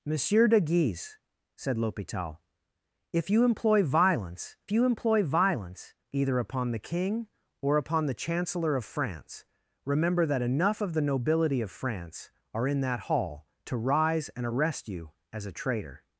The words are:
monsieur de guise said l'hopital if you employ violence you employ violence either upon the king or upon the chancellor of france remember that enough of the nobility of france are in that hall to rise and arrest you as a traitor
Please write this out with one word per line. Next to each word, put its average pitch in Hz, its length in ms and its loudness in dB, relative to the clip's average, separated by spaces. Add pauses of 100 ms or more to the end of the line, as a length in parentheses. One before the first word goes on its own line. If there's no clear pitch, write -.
monsieur 202 440 4
de 220 120 6
guise 151 600 0 (360)
said 127 220 -2
l'hopital 98 640 -4 (720)
if 165 160 0
you 220 160 4
employ 214 380 4
violence 139 720 0 (160)
you 233 160 4
employ 220 380 2
violence 147 680 -2 (160)
either 135 300 0
upon 123 320 -2
the 113 80 -4
king 196 480 -4 (340)
or 143 160 2
upon 156 280 0
the 131 80 0
chancellor 170 640 -2
of 120 80 -2
france - 600 -6 (400)
remember 165 400 2
that 139 160 0
enough 156 400 0
of 185 140 -4
the 156 80 2
nobility 143 580 2
of 107 100 -4
france 92 600 -8 (240)
are 117 120 0
in 143 140 0
that 127 200 -2
hall 90 440 -2 (220)
to - 100 -4
rise 151 540 0
and 123 160 -6
arrest 131 420 -2
you 85 220 -6 (200)
as 107 140 -8
a 101 80 -6
traitor 85 540 -6 (140)